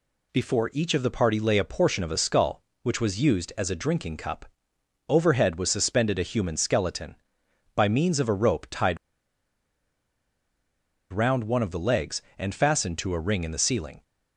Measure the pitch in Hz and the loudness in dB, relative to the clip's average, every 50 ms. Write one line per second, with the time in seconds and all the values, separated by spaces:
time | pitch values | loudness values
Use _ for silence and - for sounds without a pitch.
0 | _ _ _ _ _ _ - 123 117 - 135 120 110 113 - 143 175 165 - 147 | _ _ _ _ _ _ -4 -4 -2 0 0 0 0 -2 -2 -4 -2 0 -2 0
1 | 123 120 - - 123 113 110 107 107 110 107 101 95 - - - 180 165 - - | 0 -2 0 2 2 2 2 2 2 2 2 2 2 0 0 0 2 2 2 -2
2 | 90 78 82 - - - - 135 95 71 - _ _ _ _ _ _ 123 113 - | -4 -4 -2 -2 -2 2 2 2 2 2 -2 _ _ _ _ _ _ -4 -2 0
3 | 117 107 90 98 143 156 110 90 85 - - - 101 87 92 82 - 151 170 165 | -2 -2 0 2 2 2 2 2 -2 -6 -6 -6 -4 -4 -4 -4 -2 -2 -2 -2
4 | - 85 78 78 - 82 82 - - - _ _ _ _ _ _ _ _ _ _ | -4 -8 -10 -8 -6 -8 -8 -8 -12 -20 _ _ _ _ _ _ _ _ _ _
5 | _ - 135 165 160 175 135 120 120 92 82 82 92 - - 104 - - - 123 | _ 2 2 4 4 4 4 4 4 2 2 0 -4 -2 -2 -2 -2 0 2 2
6 | 113 104 101 92 87 - - 113 95 87 78 76 - - - 113 92 85 - - | 2 2 0 -2 -2 -2 -2 -2 -2 -2 -2 -4 -2 0 0 0 0 -2 -4 -6
7 | 80 73 - _ _ _ _ _ _ _ _ _ _ _ _ - 107 101 107 131 | -12 -12 -14 _ _ _ _ _ _ _ _ _ _ _ _ 2 2 4 4 2
8 | 165 185 165 135 135 113 104 95 113 113 85 76 - - - - 107 95 87 - | 2 2 0 0 0 0 0 2 2 2 2 0 -4 -10 -4 0 0 0 0 -2
9 | _ _ _ _ _ _ _ _ _ _ _ _ _ _ _ _ _ _ _ _ | _ _ _ _ _ _ _ _ _ _ _ _ _ _ _ _ _ _ _ _
10 | _ _ _ _ _ _ _ _ _ _ _ _ _ _ _ _ _ _ _ _ | _ _ _ _ _ _ _ _ _ _ _ _ _ _ _ _ _ _ _ _
11 | _ _ 92 98 113 127 131 127 110 107 120 127 113 90 82 85 85 113 127 101 | _ _ -2 0 2 2 2 0 0 0 0 0 0 -2 -4 -2 0 2 2 0
12 | 73 - - - _ _ _ - 90 101 - - 143 147 156 - - 95 82 - | 0 -4 -8 -12 _ _ _ -6 -6 -6 0 2 2 2 2 0 -2 -4 -6 -4
13 | - 98 90 82 80 95 107 90 82 80 80 73 - - 131 107 78 69 - - | -4 -4 -4 -2 0 0 -2 0 -2 -4 -2 -2 -2 0 -2 -2 -4 -8 -14 -18
14 | _ _ _ _ _ _ _ | _ _ _ _ _ _ _